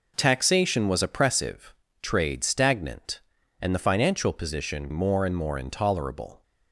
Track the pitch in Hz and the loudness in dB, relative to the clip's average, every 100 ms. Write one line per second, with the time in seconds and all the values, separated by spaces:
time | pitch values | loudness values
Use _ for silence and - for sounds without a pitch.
0 | _ - 139 127 - 185 185 120 104 90 | _ 0 2 2 4 2 2 2 2 2
1 | 95 - 135 - 62 - - _ _ _ | 0 2 2 2 -4 -8 -20 _ _ _
2 | - 101 76 65 - - 135 120 76 52 | -2 0 0 -2 -4 2 2 2 -4 -10
3 | - - _ _ _ _ 92 90 - 95 | -12 -14 _ _ _ _ -2 2 2 4
4 | 151 196 104 - 82 76 - 76 71 78 | 2 2 -2 -2 -6 -4 -6 -8 -6 -2
5 | 95 98 95 90 76 71 65 - 104 95 | 0 2 0 0 -2 -4 -6 -2 0 0
6 | 67 - - - _ _ _ | -4 -8 -12 -14 _ _ _